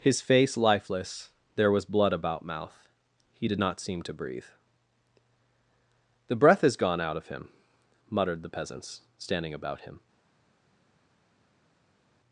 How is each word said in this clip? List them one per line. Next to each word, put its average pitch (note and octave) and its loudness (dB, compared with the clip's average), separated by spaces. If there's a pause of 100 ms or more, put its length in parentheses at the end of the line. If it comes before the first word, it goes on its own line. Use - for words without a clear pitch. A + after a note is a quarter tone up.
His C3+ 4
face C3 4
lifeless, G#2 0 (260)
there G#2+ 4
was G2+ 2
blood G2+ 2
about E2 -4
mouth; D#2+ -10 (480)
he A#2 -4
did G2+ 0
not F#2+ 0
seem F2 -8
to D#2 -10
breathe. C2+ -10 (1800)
'The B2 -2
breath D#3 6
is B2 4
gone F2 0
out D#2 -4
of D#2 -8
him,' C#2 -12 (640)
muttered F2+ -2
the E2 -14
peasants, - -12 (180)
standing E2 -6
about D2 -10
him. - -18 (2250)